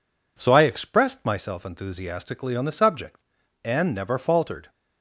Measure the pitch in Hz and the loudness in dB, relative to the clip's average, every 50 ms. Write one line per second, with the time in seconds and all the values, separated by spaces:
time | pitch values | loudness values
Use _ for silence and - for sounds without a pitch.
0 | _ _ _ _ _ _ _ _ - - 147 147 156 131 - - - _ - 214 | _ _ _ _ _ _ _ _ 4 6 8 8 6 4 0 -6 -12 _ 2 2
1 | 269 254 - _ _ 113 104 95 - 107 95 87 - 95 85 - 98 98 92 92 | 2 2 -2 _ _ -4 -4 -2 -4 -8 -10 -8 -10 -12 -10 -8 -8 -8 -8 -8
2 | 92 87 87 90 - - 127 - - 127 123 120 131 156 - - 220 220 175 117 | -8 -8 -8 -8 -8 -10 -10 -8 -6 -6 -4 -4 -4 -4 0 2 2 2 2 0
3 | - - _ _ _ _ _ _ _ _ _ _ - 117 120 147 180 180 117 95 | -14 -14 _ _ _ _ _ _ _ _ _ _ -6 -4 -2 0 0 -2 -2 -4
4 | 95 95 123 131 - - 165 170 156 - 87 76 - _ _ _ _ _ _ _ | -4 -4 -4 -2 0 2 2 2 0 -2 -8 -10 -12 _ _ _ _ _ _ _